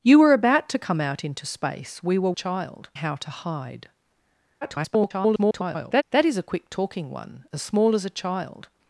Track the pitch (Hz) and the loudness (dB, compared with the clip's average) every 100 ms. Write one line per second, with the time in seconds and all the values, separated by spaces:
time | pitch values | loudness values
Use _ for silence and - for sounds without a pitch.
0 | 233 302 302 262 233 294 - 262 - 165 | 10 8 10 6 6 2 0 -6 -2 -2
1 | 143 139 151 139 143 - 143 - 135 - | -2 -4 -8 -8 -10 -6 -6 -6 -14 -8
2 | 175 185 185 180 185 185 160 - - - | -2 0 0 -2 -6 -6 -8 -12 -18 -8
3 | 156 139 - - 175 156 127 120 - _ | -6 -6 -10 -10 -8 -8 -10 -14 -20 _
4 | _ _ _ _ _ _ 294 - 156 220 | _ _ _ _ _ _ -8 -6 0 0
5 | 202 196 208 214 208 - 185 - - 262 | 0 0 0 2 0 0 -6 -6 0 0
6 | - 269 320 208 - 175 _ - 190 - | 2 2 2 0 -4 -8 _ -6 -4 -6
7 | 143 135 - 123 - 151 - 208 220 214 | -10 -10 -12 -18 -12 -12 -2 2 4 2
8 | 190 - 185 185 156 - - _ | -2 -8 -6 -6 -8 -14 -20 _